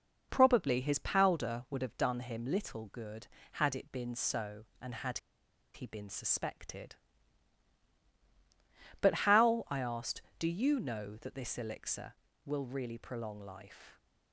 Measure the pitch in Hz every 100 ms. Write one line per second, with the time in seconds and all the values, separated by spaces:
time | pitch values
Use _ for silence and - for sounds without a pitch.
0 | _ _ _ - 262 226 139 127 131 143
1 | - 196 196 170 113 120 120 135 123 -
2 | 131 123 120 117 120 156 - 117 110 -
3 | 107 110 - - - - 147 135 - 131
4 | 120 120 - 123 107 107 110 _ 127 120
5 | 131 123 _ _ _ _ _ - 120 107
6 | 104 - 110 - 151 - - 95 - -
7 | _ _ _ _ _ _ _ _ _ _
8 | _ _ _ - _ _ _ _ - -
9 | 196 214 - 208 233 233 - 139 123 117
10 | - - - _ 165 170 269 285 143 110
11 | 107 107 - 135 120 - 110 - - -
12 | 104 - _ _ 139 143 127 135 123 117
13 | - 120 110 104 101 95 98 - - -
14 | _ _ _